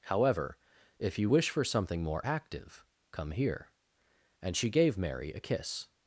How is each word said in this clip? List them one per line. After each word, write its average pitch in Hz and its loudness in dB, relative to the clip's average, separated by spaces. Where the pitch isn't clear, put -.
However, 101 2
if 95 -2
you 104 4
wish 151 4
for 139 0
something 85 0
more 78 0
active, - -8
come - -6
here;" 107 -2
and 92 -2
she 120 2
gave 151 4
Mary 73 -4
a - -10
kiss. - -6